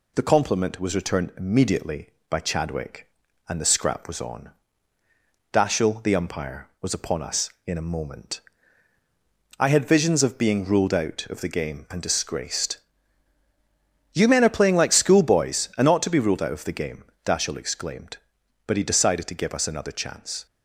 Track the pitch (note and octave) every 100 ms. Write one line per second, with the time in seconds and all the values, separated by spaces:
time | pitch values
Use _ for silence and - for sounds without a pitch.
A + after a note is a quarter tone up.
0 | _ - - D#3 C#3 F#2+ F2+ - F#2 F#2+
1 | - F#2+ F2+ - F#2 A#2 B2 E2+ D#2+ D2
2 | - _ _ D#2 - E2 D#2 C2+ - -
3 | _ _ _ _ - E2+ D2+ - - -
4 | - - A#1+ A#1 C#2 _ _ _ _ _
5 | _ _ _ _ _ A2 G2+ - A2 A2
6 | G#2+ F#2+ F2 - C#2 C2+ - _ F#2+ -
7 | - E2+ C#2+ - - _ - E2+ E2 E2
8 | D2+ C2+ - - _ _ _ _ _ _
9 | _ _ _ _ _ - C3+ D3 B2 D#3+
10 | E3 D#3 C3 - A2+ G2+ F#2 G2+ F#2+ F#2
11 | D#2 - - - F2+ F2 D#2 D2 C#2+ F2+
12 | E2+ - - D#2 B1+ - - - _ _
13 | _ _ _ _ _ _ _ _ _ _
14 | _ D#3 A3+ B3+ A#3 - G3 F3+ D3 -
15 | - G3 C#3 F2+ C2+ C2+ - - C#3 E3
16 | F3+ E3+ G#2+ F#2 C#2+ D#2 - E2+ C#2+ B1+
17 | - _ - E2+ - C2+ - - E2 A#1+
18 | - - _ _ _ _ - G2+ G2 G#2+
19 | G#2 F2 E2+ F2 D#2+ D2+ - D#2 C#2 -
20 | - - - - - _